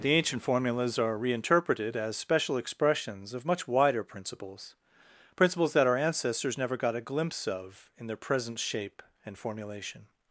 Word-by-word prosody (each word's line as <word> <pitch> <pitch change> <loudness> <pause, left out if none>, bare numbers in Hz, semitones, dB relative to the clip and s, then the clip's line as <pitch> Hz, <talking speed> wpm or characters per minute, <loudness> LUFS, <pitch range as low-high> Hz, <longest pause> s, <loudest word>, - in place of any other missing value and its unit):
The 140 +2 +4
ancient 155 -7 +3
formulas 125 -2 0
are 115 -1 +1
reinterpreted 120 0 +2
as 110 -1 -3
special 160 -2 +1
expressions 120 -6 -1
of 125 - -8
much 180 -1 0
wider 130 -2 +4
principles, 95 0 -11 0.6
principles 180 -4 +4
that 135 - +6
our 125 0 +5
ancestors 140 -4 0
never 130 -1 -2
got 120 -2 0
a 120 - -4
glimpse 155 +7 -3
of 95 +1 -9
in 115 - -13
their 110 - -5
present 115 -2 -3
shape 100 -4 -4 0.2
and 105 -3 -13
formulation. 105 -3 -9
120 Hz, 155 wpm, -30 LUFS, 110-140 Hz, 0.6 s, that